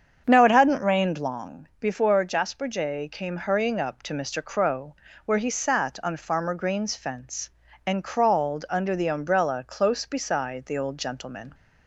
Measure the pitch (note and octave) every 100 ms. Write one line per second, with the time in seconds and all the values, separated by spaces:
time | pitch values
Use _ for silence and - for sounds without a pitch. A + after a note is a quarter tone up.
0 | _ _ - B3+ A#3+ A#3+ C#4 C4+ G3 F#3+
1 | F#3 D3+ C#3 B2 F#2 C#2+ D3+ _ G#3+ F#3+
2 | G#3+ G3+ F#3 E3 F3+ - C4+ G3+ D3 D3
3 | D3 - F3+ F3+ - G3+ A3+ G#3+ C3 -
4 | - D3 C3+ D#3+ - - F3 C3 D3 -
5 | - - - G#3+ A#3+ - - B3 C3+ -
6 | F3 D#3+ - E3 E3+ F3 F#3 G3+ G#3+ -
7 | - B2+ C3 - - _ _ - - F#3+
8 | - - A#3 F3 D3 D3+ - F3+ F#3+ F#3
9 | E3+ D3+ D3 F#3+ D#3+ B2+ C3 - G3+ A#3+
10 | - C#4 - D#3 B2+ B2+ C3 C#3+ C3+ C#3+
11 | C3+ B2+ C3 A2 B2 - _ _